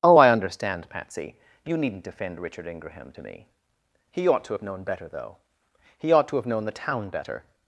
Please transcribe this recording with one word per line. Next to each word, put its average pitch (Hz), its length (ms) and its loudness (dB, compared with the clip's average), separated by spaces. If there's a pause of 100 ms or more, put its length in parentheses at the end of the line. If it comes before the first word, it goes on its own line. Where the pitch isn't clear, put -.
"Oh, 170 160 10
I 131 140 10
understand, 95 580 -2
Patsy. - 480 -12 (280)
You 165 120 -4
needn't 110 280 -6
defend 90 340 -10
Richard 85 280 -10
Ingraham 78 460 -14
to - 120 -20
me. 50 240 -18 (640)
He 180 160 0
ought 143 180 4
to 110 80 -6
have 104 100 -6
known 95 220 -10
better, 92 240 -6
though. 64 300 -12 (600)
He 160 140 0
ought 151 180 6
to 147 60 -4
have 123 100 -2
known 110 200 -2
the 107 60 -4
town 113 380 -6
better. 78 340 -8 (240)